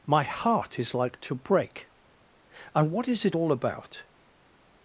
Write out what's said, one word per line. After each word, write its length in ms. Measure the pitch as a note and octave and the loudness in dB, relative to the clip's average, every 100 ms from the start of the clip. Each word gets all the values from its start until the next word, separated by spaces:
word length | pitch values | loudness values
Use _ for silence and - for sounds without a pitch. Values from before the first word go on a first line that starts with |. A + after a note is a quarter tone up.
my 180 | - D3+ | 2 2
heart 560 | C#3+ - A#3 A3 - - | 2 -2 0 0 -2 -6
is 160 | A#2+ | -4
like 260 | A#2+ B2 - | -2 -4 -6
to 140 | - | -10
break! 560 | B2+ - F#3 G#2+ - - _ _ _ _ _ _ - - | -10 2 2 2 -12 -20 _ _ _ _ _ _ -20 -2
"And 180 | D#3 D#3 | 2 2
what 160 | F#3 B3 | 0 -2
is 160 | A#3 | 0
it 120 | G3 | 2
all 180 | E3 E3 | 2 0
about? 540 | C3 A#2+ C#2 - - - _ _ _ _ _ _ _ | 0 0 -4 -14 -20 -20 _ _ _ _ _ _ _